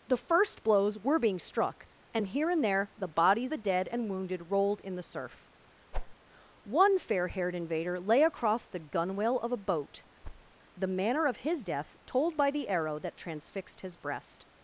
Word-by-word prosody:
The 255 - +3
first 340 - +2
blows 210 0 +4
were 285 +10 +3
being 205 - +1
struck, - - -2 0.3
and 220 -3 0
here 285 - 0
and 345 -5 +2
there 200 -1 +2
the 195 -3 -4
bodies 195 - +3
the 310 - -2
dead 185 -4 0
and 235 -2 -2
wounded 185 -3 -5
rolled 200 +1 +2
in 190 -1 -7
the 180 - -7
surf. - - -9 1.1
One 375 - +5
fair 180 - 0
haired 180 -2 -2
invader 170 +1 -2
lay 225 +10 +5
across 235 -8 +2
the 180 - -7
gunwale 190 - -1
of 235 +1 -3
a - - +1
boat, 180 -8 -3 0.7
the 190 +1 -2
manner 220 +12 +1
of 265 - 0
his 305 -2 -2
death 155 -6 -5
told 310 +6 +1
by 285 -2 +4
the 285 -2 -3
arrow 155 -5 -1
that - - -7
transfixed 170 +3 -8
his 185 -2 -9
breast. - - -6
200 Hz, 180 wpm, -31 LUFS, 180-250 Hz, 1.1 s, One